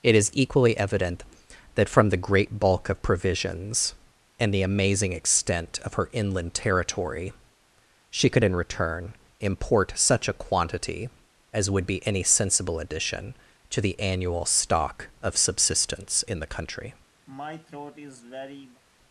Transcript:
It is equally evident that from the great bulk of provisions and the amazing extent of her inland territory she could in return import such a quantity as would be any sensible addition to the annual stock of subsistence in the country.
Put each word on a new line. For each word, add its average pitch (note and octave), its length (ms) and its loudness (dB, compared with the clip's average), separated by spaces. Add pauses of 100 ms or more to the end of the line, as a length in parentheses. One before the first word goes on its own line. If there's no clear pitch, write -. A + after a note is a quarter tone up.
It A#2 120 6
is G#2 180 6
equally B2+ 440 4
evident F#2+ 460 0 (520)
that G2 140 2
from G#2+ 200 6
the F#2+ 80 2
great G2 420 2
bulk F#2 300 2
of G2 140 -2
provisions F#2 920 -2 (460)
and G#2+ 140 2
the F#2+ 100 2
amazing G2 500 2
extent - 720 -2
of - 80 -6
her - 180 -2
inland F#2+ 440 -2
territory F#2 800 -2 (760)
she - 200 2
could B2 140 4
in F#2 140 2
return F2 560 -4 (260)
import G2 560 0
such - 320 2
a G#2 60 -2
quantity - 760 -4 (440)
as G2 180 0
would F#2+ 160 2
be F#2+ 200 -2
any G2 160 0
sensible F2 580 2
addition - 540 -6 (340)
to - 120 -2
the G2 200 0
annual F#2 440 -2
stock - 640 0 (140)
of G2+ 140 -2
subsistence - 920 0
in F2 140 -6
the D#2 60 -6
country. - 500 -10 (2250)